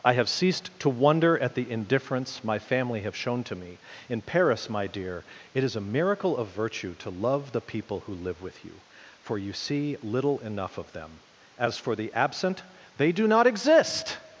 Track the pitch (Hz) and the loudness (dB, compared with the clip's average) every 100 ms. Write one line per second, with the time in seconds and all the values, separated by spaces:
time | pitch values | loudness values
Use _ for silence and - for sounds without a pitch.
0 | 127 123 113 - 185 - - - 147 120 | 4 4 2 2 0 0 -8 -2 -2 4
1 | 143 160 165 160 123 - 123 113 101 135 | 4 6 4 4 0 -2 -4 -4 0 0
2 | - 127 127 - 110 107 - 127 123 113 | 0 -4 -4 -6 -2 -2 0 0 0 -2
3 | 101 - 127 120 120 92 90 87 - - | -4 -4 -2 -2 -4 -8 -10 -16 -18 -20
4 | - 117 - 170 170 110 - 104 98 101 | -6 -6 0 4 4 2 -2 -4 -4 -4
5 | 92 87 - - - 135 131 110 101 123 | -6 -8 -12 -20 -6 -2 0 -2 -2 0
6 | 185 196 190 131 107 95 113 - 95 85 | 0 0 0 0 -4 -2 -4 -4 -8 -8
7 | 104 92 117 139 139 117 - 110 - 98 | -10 -2 0 0 -2 -6 -4 -8 -6 -8
8 | - 92 90 85 92 - 87 87 - - | -6 -8 -6 -6 -12 -14 -18 -20 -20 -20
9 | - - - 107 98 92 - 147 147 135 | -20 -20 -6 -4 -4 -8 -4 -2 -2 -6
10 | 110 120 143 139 113 101 92 - 80 87 | -2 0 0 0 -4 -6 -6 -8 -10 -12
11 | 80 80 - _ - - 120 - - 107 | -14 -18 -20 _ -20 -2 -2 -2 -4 -4
12 | 110 113 139 - 185 190 - - - - | -2 0 0 2 -2 -2 -10 -20 -20 2
13 | 151 175 220 220 240 208 262 320 - - | 2 4 4 6 6 4 6 6 6 -4
14 | - - - - | -6 -10 -14 -20